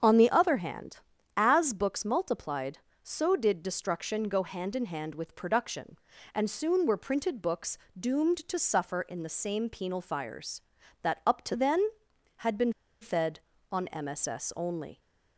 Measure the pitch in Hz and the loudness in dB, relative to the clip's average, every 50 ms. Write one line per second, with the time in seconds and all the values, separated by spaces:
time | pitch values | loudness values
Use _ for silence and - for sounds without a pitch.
0 | 240 220 220 226 226 240 - 330 349 359 294 196 170 147 135 - - - - - | 8 8 10 10 8 8 8 4 4 4 2 0 -2 -6 -8 -8 -12 -14 -18 -18
1 | _ _ _ _ _ _ _ - 208 233 277 330 330 285 226 175 202 196 - - | _ _ _ _ _ _ _ 2 4 6 6 6 4 2 -2 0 -2 -2 -2 -4
2 | - 208 233 330 381 - 240 - - 156 143 139 131 139 147 - _ _ _ _ | -4 0 0 -2 0 -2 -6 -6 -4 -6 -4 -4 -4 -6 -8 -10 _ _ _ _
3 | _ - - - 302 349 381 302 220 208 196 165 156 190 - - - 190 170 - | _ -14 -4 -2 2 2 2 4 4 2 2 2 -4 -6 -6 -4 -2 -4 -4 -4
4 | - - 220 220 220 202 196 196 185 156 - 175 180 196 208 262 247 180 165 156 | -4 -4 -4 -2 -2 0 0 0 -2 -2 -6 -6 -6 -4 -2 -4 -4 -4 -4 -6
5 | 156 160 147 151 165 - _ - - 175 208 240 240 - - 143 - - - _ | -6 -6 -6 -8 -8 -8 _ -10 -2 0 0 0 0 -2 -10 -10 -12 -14 -20 _
6 | _ _ - - - - - 214 214 208 - - 302 320 359 370 359 262 208 185 | _ _ -20 -20 -20 -8 -2 -2 -2 -2 -2 -2 0 2 2 4 4 2 0 0
7 | - - 262 285 - 381 285 220 - 175 165 - - - - - - - _ 185 | 0 -2 -2 -2 0 -2 -4 -2 -2 -2 -2 -2 -6 -10 -10 -10 -16 -20 _ -6
8 | 185 247 262 285 311 330 349 - - - - 339 - - - 190 175 - 180 180 | -4 -2 0 2 2 2 2 0 -2 -6 -4 -4 -2 0 0 0 0 0 -6 -6
9 | - - 175 175 160 165 - - - 208 202 214 226 226 - - 190 185 180 185 | -6 -6 -8 -8 -8 -6 -8 -6 -6 -4 -2 -2 -2 -4 -4 -6 -4 -4 -4 -4
10 | 175 - 160 143 131 110 - - - - - - _ _ _ _ - - _ _ | -4 -4 -6 -6 -4 -6 -10 -10 -10 -12 -12 -12 _ _ _ _ -20 -20 _ _
11 | - 170 - - _ - 254 - _ - 247 233 262 277 311 359 403 440 453 _ | -4 -4 -4 2 _ 2 2 2 _ -6 0 2 2 2 4 2 2 0 -2 _
12 | _ _ _ _ _ _ _ - - 226 214 202 240 240 220 _ _ _ _ _ | _ _ _ _ _ _ _ -4 -2 -2 0 2 0 0 0 _ _ _ _ _
13 | - - - 170 160 160 160 - _ _ _ _ _ _ 196 185 185 - - 156 | -8 -2 0 0 0 0 -2 -6 _ _ _ _ _ _ -4 -4 -4 -4 -8 -8
14 | 147 143 147 - - - 120 123 - - - - 170 175 175 165 143 - - _ | -8 -6 -6 -6 -6 -6 -6 -6 -8 -8 -6 -4 -4 -4 -4 -4 -8 -10 -12 _
15 | _ _ _ _ _ _ _ | _ _ _ _ _ _ _